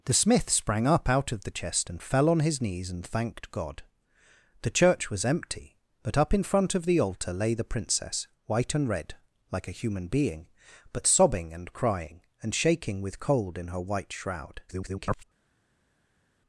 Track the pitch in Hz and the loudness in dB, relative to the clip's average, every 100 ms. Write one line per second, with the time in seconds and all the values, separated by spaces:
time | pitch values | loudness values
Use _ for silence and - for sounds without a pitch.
0 | - - 202 240 - - - 107 123 160 | 2 2 6 4 4 0 0 0 4 2
1 | - 131 - 104 - - 87 - - 87 | 4 2 0 -6 -6 -8 -4 -2 -4 -8
2 | - 131 151 170 156 139 113 90 90 90 | 0 2 4 4 2 0 -2 -4 -6 -8
3 | - 113 113 - - 101 78 - - _ | -4 -4 -4 -8 -10 -6 -6 -10 -18 _
4 | _ _ _ _ _ _ 123 - 175 139 | _ _ _ _ _ _ -4 6 6 6
5 | - 101 113 160 - - 71 _ _ _ | -2 -2 0 0 -2 -12 -12 _ _ _
6 | - 135 151 202 - 196 185 190 170 170 | 0 2 4 2 4 2 2 0 2 2
7 | 101 92 - 90 113 110 - 117 90 - | 2 -2 -6 0 0 0 -2 -4 -2 -4
8 | - - - _ - 113 123 151 135 92 | -4 -8 -8 _ -2 0 0 0 0 -2
9 | - - _ _ _ 92 - 90 117 98 | -4 -16 _ _ _ -8 -6 -6 -4 -4
10 | 90 139 135 80 82 _ - - - - | -2 0 0 -4 -14 _ -20 -20 -10 -2
11 | - - 185 104 82 82 90 - 120 95 | 2 6 6 4 -6 -12 -12 -2 0 0
12 | 80 - _ _ 113 - 160 170 - 98 | -6 -14 _ _ -4 2 2 2 -2 -6
13 | 98 - - 139 95 87 87 90 92 101 | -6 -6 0 0 0 -8 -6 -6 -4 -4
14 | - - 95 87 - - - 92 92 95 | -4 -8 -6 -8 -10 -16 -10 -10 -6 -6
15 | - - - _ _ _ _ _ _ _ | -4 -4 -6 _ _ _ _ _ _ _
16 | _ _ _ _ | _ _ _ _